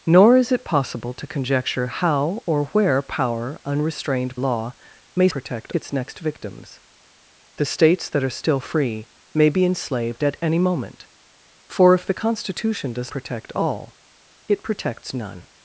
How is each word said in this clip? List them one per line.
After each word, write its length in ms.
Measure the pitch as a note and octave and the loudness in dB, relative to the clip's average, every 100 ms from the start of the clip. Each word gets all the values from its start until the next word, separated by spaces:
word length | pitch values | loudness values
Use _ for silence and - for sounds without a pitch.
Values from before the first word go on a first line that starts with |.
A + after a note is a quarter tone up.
Nor 300 | - F3 G#3+ | 6 8 8
is 160 | B3+ B3 | 6 4
it 120 | B3 | -2
possible 500 | - D3+ C3+ A#2+ A#2+ | 0 -2 0 -6 -8
to 140 | B2 - | -10 -8
conjecture 600 | C#3 B2+ C3 - - B2 | -6 0 0 -2 -4 -4
how 560 | - F3 D3 D3 G#3 | -2 0 2 0 -4
or 200 | - D3 | -2 -2
where 360 | C#3+ G#3+ G3 C3+ | 0 2 2 2
power, 600 | - - B2 A#2 A#2+ D#3 | -2 -4 -2 -2 -6 -8
unrestrained 680 | C#3+ C#3+ D#3 - - C3 B2+ | -4 -2 -2 -4 -2 -2 -2
law, 400 | B2+ C3+ A#2 A2+ - - - _ | -2 -2 -2 -4 -10 -20 -20 _
may 140 | - F3+ | 2 2
protect 420 | C#3 - A#2 - B2 | 2 -6 -8 -4 -6
its 180 | - | -2
next 260 | C3+ B2 - | -6 -6 -6
victims. 600 | D#3 D3 - - - - _ _ _ _ _ _ _ - | -6 -6 -12 -12 -20 -20 _ _ _ _ _ _ _ -4
The 80 | C#3+ | -4
States 440 | - D#3+ F3+ - | 4 4 4 -2
that 140 | D3 | -2
are 60 | C3 | -2
still 300 | - - C3+ | -2 0 0
free 480 | - D#3+ C3 A2 G#2+ _ _ | 0 -2 -2 -4 -10 _ _
may 160 | D#3 D#3 | 2 4
be 140 | D3 | 4
enslaved 600 | F3+ F3+ - B2 A#2 A#2 | 2 0 -4 -2 -2 -2
at 140 | C#3+ - | -2 0
any 160 | E3 E3 | -2 2
moment; 480 | F3+ E3+ G#2+ - - _ _ _ _ _ _ | 2 0 -6 -12 -20 _ _ _ _ _ _
for 260 | - F3+ | 4 6
if 120 | F3+ - | 6 2
the 80 | |
Constitution 800 | F3 A3 A3+ - - A3 G#3+ C3 | -2 -2 -2 -6 -4 -4 -2 -4
does 180 | A#2+ B2 | -6 -6
protect 420 | B2+ - A#2+ - | -8 -8 -10 -6
all, 420 | - D#3+ G#2 G#2 _ _ _ _ _ - | -2 -2 -2 -10 _ _ _ _ _ -2
it 160 | G#3 | -2
protects 500 | - G#3+ C#3 A#2 - | -2 -4 -4 -8 -8
none. 340 | B2+ G#2 F#2+ - _ | -8 -8 -12 -18 _